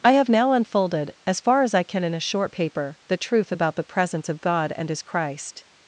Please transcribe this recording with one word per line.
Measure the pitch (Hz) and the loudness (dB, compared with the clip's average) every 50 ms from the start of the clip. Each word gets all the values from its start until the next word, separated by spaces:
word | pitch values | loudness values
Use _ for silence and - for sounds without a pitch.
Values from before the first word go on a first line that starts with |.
| - | 6
I | 240 262 | 6 6
have | 277 277 247 | 6 4 4
now | 220 220 247 269 269 | 4 4 4 4 2
unfolded, | 247 226 - - 202 190 180 175 156 147 - - _ _ | 2 0 0 0 0 0 0 0 -2 -2 -4 -8 _ _
as | 190 185 - | -4 -4 0
far | - 240 254 277 | 0 2 2 4
as | 269 233 202 | 2 2 2
I | 185 175 | 0 0
can | - - 190 180 | 0 -4 -4 -2
in | 170 165 | -2 -4
a | 165 | -4
short | - - - 196 202 - - | -6 -4 -2 -2 -2 -4 -2
paper, | - 170 156 _ 160 143 139 147 _ _ - | -4 -4 -2 _ -4 -6 -6 -8 _ _ -6
the | 185 | -4
truth | 180 - - 240 226 202 - | -4 -2 0 0 0 2 0
about | 185 170 170 156 - | -2 0 0 -2 0
the | - 160 | -4 -8
presence | - - 190 180 175 - 160 - - | -4 -2 -2 -2 0 -2 -6 -4 -6
of | 156 156 | -8 -4
God | - 180 170 170 156 147 147 | -2 -2 0 0 -2 -2 -4
and | - 160 156 | -6 -6 -6
His | 160 - - | -6 -8 -8
Christ. | - - 175 160 143 139 151 - - - - - _ _ _ _ | -6 -4 -4 -4 -4 -8 -10 -14 -16 -16 -18 -20 _ _ _ _